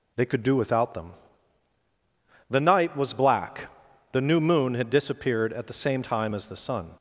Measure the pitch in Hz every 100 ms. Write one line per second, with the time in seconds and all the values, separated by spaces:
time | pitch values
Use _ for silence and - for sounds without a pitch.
0 | _ - 120 123 113 135 104 113 117 92
1 | 82 87 _ _ _ _ _ _ _ _
2 | _ _ _ _ _ 127 156 190 170 143
3 | 135 113 135 113 85 - - - _ _
4 | _ 131 139 165 156 170 127 123 117 139
5 | - 135 131 113 113 120 - - 143 131
6 | 123 113 110 104 - 92 - 120 82 -